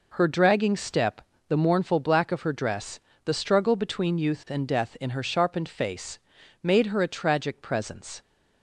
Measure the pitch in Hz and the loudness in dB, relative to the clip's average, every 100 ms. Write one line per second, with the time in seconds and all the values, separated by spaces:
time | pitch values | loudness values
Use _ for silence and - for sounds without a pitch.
0 | _ - 170 165 180 208 208 202 - 151 | _ 0 0 4 4 4 2 -2 -2 0
1 | 110 - _ _ _ 147 160 175 185 165 | 0 -2 _ _ _ 0 4 2 2 0
2 | 143 160 170 180 165 139 123 101 - - | 2 2 2 -4 -4 -4 -4 -4 -8 -16
3 | _ _ - 156 - 202 202 220 208 - | _ _ -6 -4 2 2 4 0 -2 -2
4 | 175 170 151 147 - 143 135 127 113 - | 0 2 0 -2 -4 -4 0 0 -2 -6
5 | 131 131 127 170 175 175 160 - 107 90 | -6 -6 -4 0 0 0 -8 -4 -4 -4
6 | - - _ _ - _ 170 202 214 208 | -12 -16 _ _ -20 _ 2 2 2 0
7 | 175 - 165 151 143 - - 117 107 92 | -2 -2 0 0 -2 -8 -4 -4 -4 -14
8 | - - _ _ _ _ | -16 -18 _ _ _ _